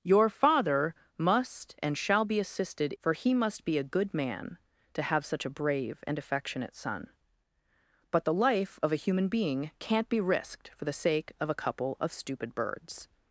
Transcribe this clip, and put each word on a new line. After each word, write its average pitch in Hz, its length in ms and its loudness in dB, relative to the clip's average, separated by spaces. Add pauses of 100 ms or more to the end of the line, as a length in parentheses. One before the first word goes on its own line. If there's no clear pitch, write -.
"Your 208 260 6
father 165 640 2 (220)
must 202 640 0
and 147 180 -2
shall 214 280 2
be 208 140 0
assisted 185 600 -2
for 165 140 0
he 247 200 2
must 226 320 0
be 156 140 0
a 139 60 -2
good 190 280 -2
man 131 460 -4 (360)
to 156 80 -2
have 151 220 0
such - 200 -6
a 135 60 -2
brave 139 560 -2
and 151 120 -2
affectionate - 560 -6
son. 104 340 -8 (1000)
But 165 140 2
the 160 80 2
life 196 500 2
of 151 100 2
a 156 40 2
human 185 320 0
being 151 500 0
can't 220 300 0
be 226 120 2
risked - 540 -2
for - 100 -10
the 147 80 -2
sake 156 460 0
of 156 100 -2
a 151 60 0
couple 131 460 -4
of 151 120 -2
stupid - 420 -8
birds." - 540 -6 (220)